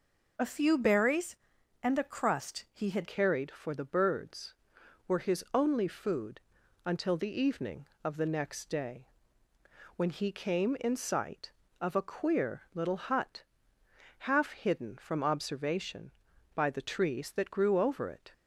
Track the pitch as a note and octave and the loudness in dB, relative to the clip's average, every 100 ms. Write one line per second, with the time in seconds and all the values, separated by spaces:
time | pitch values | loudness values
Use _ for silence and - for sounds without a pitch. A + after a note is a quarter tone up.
0 | _ _ _ - B3 - D4+ D#4 A3+ G#3 | _ _ _ -6 -4 2 4 6 6 6
1 | A3+ D#4 - - _ _ _ _ A#3+ C4+ | 6 2 -4 -14 _ _ _ _ 0 0
2 | C#4 - A#3 D3 - - - - G#3 F#3+ | -2 0 2 2 -2 -12 -16 -6 -2 -2
3 | F3 - G3 C#3+ C#3 - - D3 C#3 F3+ | -4 2 2 2 -2 -8 -8 -6 -2 2
4 | F#3+ C3 D#3+ - - _ _ _ - _ | 2 0 -6 -14 -16 _ _ _ -20 _
5 | - F3+ - F3 - B3 D4+ C4+ F#3 - | -2 0 2 -2 0 2 2 2 -2 -2
6 | G#3+ D#3 G#2+ B2 _ _ _ _ - F3 | -2 -2 -4 -14 _ _ _ _ -4 -2
7 | F#3+ E3+ G#3 A3 C4+ - A#2 E2+ C#3+ _ | 0 0 0 0 0 0 -6 -8 -14 _
8 | D#3 D3+ D#3 D#3 C#3+ - - D3+ B2+ B2+ | -6 -2 0 0 -2 -8 -4 -4 -4 -10
9 | C3 _ _ _ _ _ _ - - - | -20 _ _ _ _ _ _ -20 -18 -2
10 | F3 - G3+ - - F3 G3+ C#4 A#3 B3 | -2 0 -4 -2 -2 2 2 0 0 -2
11 | - D#3 G#2+ - - _ _ _ F3+ F#3+ | -2 -2 -2 -10 -18 _ _ _ 0 0
12 | - - D#4 D#4 B2+ - - E3 E3+ F#3 | -2 -4 0 2 0 -4 -10 -4 -2 -2
13 | - C4 - - _ _ _ _ _ _ | 0 -2 -2 -12 _ _ _ _ _ _
14 | - _ - C#4 C#4+ - G#3+ E3 A2+ G2 | -20 _ 2 2 2 -2 0 0 -2 -12
15 | - D#3 C#3 D3+ - C3+ C#3+ F3+ - - | -4 0 2 0 -2 -4 -2 -2 -4 -12
16 | C3 _ _ _ _ - D3 C3+ - - | -16 _ _ _ _ 0 0 0 -6 0
17 | F3 B2 D3 - F#3+ - G3+ F#3 A#3 C4+ | 0 0 -4 -4 -4 2 4 4 2 0
18 | G2+ C#2 - _ | -6 -6 -20 _